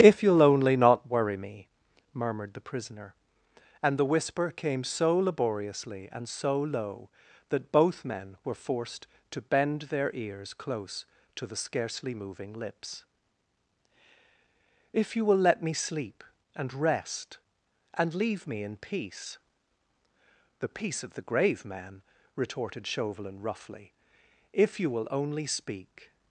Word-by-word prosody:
"If 210 0 +12
you'll 180 -6 +8
only 140 -2 +8
not 125 0 +8
worry 115 -6 +1
me," 100 0 -13 0.4
murmured 110 -4 -5
the - - -13
prisoner; 110 -6 -9 0.7
and 145 -1 +3
the 140 -1 +4
whisper 160 +2 +1
came 145 -5 -3
so 165 +5 +3
laboriously 110 - -1
and 120 - -9
so 140 +3 -1
low 115 -9 -4 0.4
that - - -2
both 165 +4 +5
men 95 0 -8
were - - -4
forced 120 -5 -5 0.2
to - - -8
bend 145 +2 +2
their 140 -1 -1
ears 100 -5 -8
close 110 -9 -6 0.3
to - - -6
the - - -12
scarcely 120 +2 -3
moving 100 -1 -10
lips; 115 +1 -9 1.9
"if 220 +1 0
you 225 - +2
will 205 -2 +6
let 180 -2 +6
me 160 -1 -1
sleep 150 - -4 0.3
and 130 -3 -5
rest, 145 - -1 0.6
and 170 0 0
leave 210 -1 -1
me 105 -2 -5
in 105 +1 -9
peace" - - -7 1.2
"The - - -3
peace - - -4
of - - -12
the - - -11
grave, - - +3
man," 95 0 -12 0.3
retorted - - -5
Chauvelin 100 -2 -4
roughly; 105 -2 -9 0.6
"if 210 +1 +4
you 170 -5 +1
will 115 -3 -3
only 145 +2 -2
speak. 100 -8 -6
130 Hz, 135 wpm, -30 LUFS, 105-155 Hz, 1.9 s, If